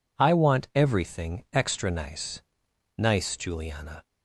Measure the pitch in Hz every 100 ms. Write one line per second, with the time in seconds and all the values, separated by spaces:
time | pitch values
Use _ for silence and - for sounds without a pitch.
0 | _ - 139 175 151 131 - 139 143 104
1 | 85 - 82 87 - 139 - - 101 85
2 | 73 80 - - _ _ _ _ _ -
3 | 110 101 - - - 82 80 76 76 76
4 | _ _